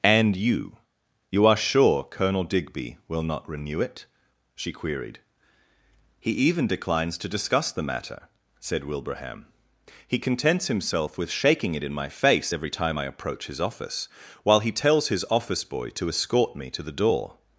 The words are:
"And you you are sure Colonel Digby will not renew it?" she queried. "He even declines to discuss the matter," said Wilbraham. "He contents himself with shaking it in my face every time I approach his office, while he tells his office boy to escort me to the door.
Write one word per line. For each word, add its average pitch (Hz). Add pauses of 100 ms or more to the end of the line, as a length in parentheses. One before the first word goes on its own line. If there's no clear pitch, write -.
"And 107
you 98 (520)
you 104
are 110
sure 101
Colonel 95
Digby 76 (100)
will 80
not 80
renew 73
it?" - (480)
she -
queried. 67 (1000)
"He 117
even 147
declines 85
to 98
discuss 127
the 87
matter," - (320)
said 76
Wilbraham. 69 (540)
"He 131
contents 143
himself 87
with 85
shaking 135
it 71
in 71
my 71
face 117
every 76
time 80
I 71
approach -
his 71
office, - (340)
while 107
he 110
tells 147
his 95
office 110
boy 62
to 90
escort -
me 67
to -
the 76
door. 73 (220)